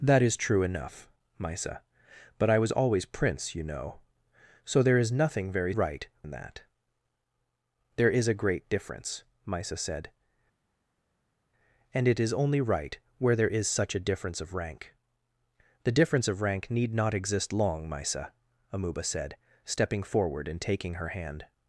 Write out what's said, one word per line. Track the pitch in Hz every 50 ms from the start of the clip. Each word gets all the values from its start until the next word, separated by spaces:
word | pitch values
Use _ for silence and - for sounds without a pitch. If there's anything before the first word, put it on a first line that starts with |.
"That | 135 135 139 127 123
is | 117 -
true | - - - 110 98 92
enough, | 90 92 80 64 64 - - - _ _ _ _ _ _
Mysa; | - 92 80 82 - - - - - _ _ _ _ _ _ - - - - _ _
but | 107 110
I | 110
was | 110 113 110
always | - - 131 127 110 92 -
prince, | _ - - - - 78 - - - -
you | 82
know. | 80 78 76 67 65 - - - _ _ _ _ _ _ _ _ - - - _ _
So | - - 139
there | 127 127 127
is | 123 120 110
nothing | 120 135 156 151 - 107 95 95
very | 95 95 90 90
right | 98 110 95 78 73 67 - - _ _
in | - 76
that." | 69 60 - - - - - _ _ _ _ _ _ _ _ _ _ _ _ _ _ _ _ _ _ _ _ _ _ _ _ _ _
"There | - 120 113
is | 92 123 113 117
a | 110 104
great | 110 98 90 82 _ _
difference," | 104 98 - - 65 - - - - - _ _ _ _ _
Mysa | - 95 87 - - -
said; | - - - 80 76 80 - _ _ _ _ _ _ _ _ _ _ _ _ _ _ _ _ _ _ _ _ _ _ _ _ _ _ _ _ _ _ _ _ _ _ _ _
"and | - 131 123
it | 123 117 117
is | 117 113
only | 117 104 143 143 143 143
right | 131 113 98 80 73 71 - - _ _ _ _
where | 127 123 117
there | 110 110 95
is | 98 110 101
such | - - - 104 - -
a | 98 92
difference | - 95 - - 92 85 -
of | 82 80 92
rank" | 90 85 80 76 - - - _ _ _ _ _ _ _ _ _ _ _ _ _ _ _ _ _ _
"The | _ 131
difference | 117 143 165 - - 131 117 -
of | 98 95
rank | 107 101 98 95 - -
need | 120 117 120 117 113
not | 113 110 110
exist | 107 98 92 98 104 98 - -
long, | 98 104 107 98 82 80 78 80
Mysa," | 76 71 71 - - 69 71 - _ _ _ _ _ _ _ _
Amuba | - 98 95 87 76 82
said, | 85 - - 82 71 71 - _ _ _ _ _ _
stepping | - - - 113 - 113 101 95
forward | - - 113 95 82 67 73 71
and | 73 80 85
taking | - - 98 - - 87 85
her | 85 85 80
hand. | - 98 85 76 73 76 - _ _ _ _